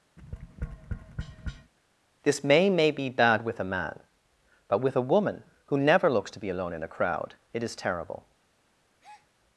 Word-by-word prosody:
This 145 -1 +1
may 145 +8 +6
may 160 -5 +4
be 140 -2 -5
bad 115 -2 +4
with 115 - -5
a - - -2
man, 95 -3 -5 0.7
but 100 - +1
with 135 0 -1
a 125 0 0
woman, 200 +6 +1 0.2
who 145 - 0
never 155 +7 +5
looks - - -1
to - - -16
be 100 - -8
alone 90 -1 -5
in 80 -1 -9
a - - -7
crowd, - - -4 0.2
it 115 - -5
is 115 0 -7
terrible. - - -6
130 Hz, 150 wpm, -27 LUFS, 105-145 Hz, 0.7 s, may